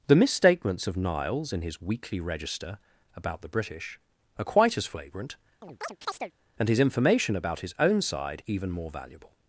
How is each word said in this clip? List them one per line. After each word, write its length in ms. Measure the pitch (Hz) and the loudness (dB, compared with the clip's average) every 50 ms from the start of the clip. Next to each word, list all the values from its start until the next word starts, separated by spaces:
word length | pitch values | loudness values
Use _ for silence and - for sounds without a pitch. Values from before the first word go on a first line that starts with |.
| _ | _
The 80 | - 143 | 8 8
misstatements 720 | 165 247 277 - - - 180 180 180 - 101 92 90 - | 8 8 6 4 6 6 6 6 6 0 -2 -2 -2 -4
of 100 | 104 90 | -4 -2
Niles 560 | 95 92 92 82 73 69 76 113 147 160 143 98 | 0 0 0 0 0 -2 -2 -2 -4 -4 -4 -4
in 80 | 87 | -4
his 200 | 85 85 78 - | -4 -6 -8 -8
"Weekly 380 | 87 90 113 131 - - 107 90 | -4 -4 -4 -4 -4 -8 -6 -6
Register" 600 | 82 85 82 76 80 80 - - - 80 104 - _ _ _ _ _ _ _ | -4 -4 -6 -6 -6 -8 -8 -8 -10 -12 -12 -14 _ _ _ _ _ _ _
about 260 | - - 85 82 - | -8 -8 -8 -8 -8
the 80 | - 85 | -12 -6
British 500 | - 110 107 - 78 82 - - - - _ _ _ _ _ _ _ | -4 -4 -4 -4 -10 -12 -12 -14 -14 -18 _ _ _ _ _ _ _
are 80 | - 107 | -8 -8
quite 320 | - - 202 226 233 - | 4 6 6 6 6 2
as 100 | - 95 | -2 -6
flagrant, 500 | - - 80 69 71 - 95 110 - - _ _ _ _ _ - 180 139 - - - 539 _ - - - - 247 185 _ _ _ _ _ _ | -6 -8 -12 -12 -12 -12 -12 -12 -12 -14 _ _ _ _ _ -18 -18 -14 -12 -12 -12 -12 _ -6 -8 -6 -6 -10 -10 _ _ _ _ _ _
and 100 | 113 107 | 0 2
his 120 | 113 113 | 4 4
information 560 | 135 135 - 123 123 156 226 254 - - 104 | 4 2 2 2 4 4 4 4 2 -2 -2
about 240 | 90 82 85 82 - | -2 -2 -4 -4 -4
his 140 | - 82 - - | -8 -10 -2 0
own 220 | 147 180 214 208 | 2 2 2 2
side 400 | - - - 71 69 71 76 76 - | 0 -2 -4 -4 -6 -6 -8 -8 -6
even 260 | - 104 95 95 92 | -6 -4 -4 -2 -4
more 180 | 87 87 82 80 | -4 -4 -6 -8
valuable. 420 | 73 73 65 64 65 69 69 - _ _ _ | -10 -10 -12 -12 -18 -20 -20 -20 _ _ _